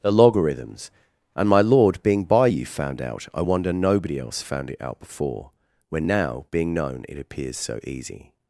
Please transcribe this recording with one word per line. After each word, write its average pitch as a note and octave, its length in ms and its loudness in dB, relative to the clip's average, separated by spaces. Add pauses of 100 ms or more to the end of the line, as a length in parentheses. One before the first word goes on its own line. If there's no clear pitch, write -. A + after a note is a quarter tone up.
the G2+ 100 0
logarithms; D#2+ 800 4 (440)
and, G2 120 0
my G2+ 140 6
Lord, A2 420 4
being G2+ 220 0
by A#2 220 4
you D2 200 0
found C#2 360 -8
out, A#1+ 320 -10
I F2 80 -4
wonder F2+ 320 0
nobody F#2 460 0
else A#1+ 240 -8
found C#2 280 -8
it - 100 -12
out B1+ 200 -10
before, B1+ 520 -8 (380)
when D#2+ 180 -2
now, D#2 440 -2
being E2 240 0
known, C2+ 340 -4
it C#2+ 100 -14
appears C2+ 380 -10
so A1+ 280 -8
easy.'" B1+ 480 -14 (180)